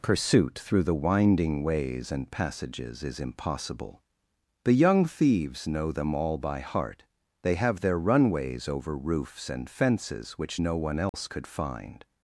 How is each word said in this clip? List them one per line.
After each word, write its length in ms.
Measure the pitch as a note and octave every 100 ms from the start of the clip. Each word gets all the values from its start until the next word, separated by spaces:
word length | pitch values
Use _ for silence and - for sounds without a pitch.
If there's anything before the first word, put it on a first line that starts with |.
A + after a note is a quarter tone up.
Pursuit 560 | - G2 - B2+ C#2 -
through 240 | - G2+
the 140 | E2
winding 680 | D#2+ D2+ G2+ G#2 F2+ D#2+ D2
ways 500 | D2+ D#2 C2+ B1 B1
and 200 | C#2 C2
passages 720 | - E2 - C2 B1 A#1+ A#1+
is 160 | D2 B1
impossible. 800 | C2 - E2+ C#2 - A#1+ G1+ - _ _ _ _ _ _
The 100 | -
young 320 | B2+ F3 G3
thieves 640 | E3 - D3+ G#2 C#2+ B1+ -
know 240 | D#2 D#2+
them 240 | D2 D2+
all 240 | C#2+ D#2+ D#2
by 200 | D2 C#2
heart. 420 | C2+ F#2 A#1+ - _ _ _ _
They 100 | F2+
have 260 | F2 A#2+ F#2+
their 180 | G2 F2
runways 680 | F2 C3+ B2+ D#2 C2 B1 -
over 300 | C#2+ C#2 D2
roofs 500 | D2 D#2+ B1+ - -
and 220 | C2+ B1+
fences 640 | - C3 A2+ - A#1 A1+
which 260 | - D#2 -
no 200 | E2+ E2
one 240 | D#2 D2+
else 260 | G2 F#2+
could 220 | - D2+ C2+
find. 580 | - D2 A#1 G1+ - - _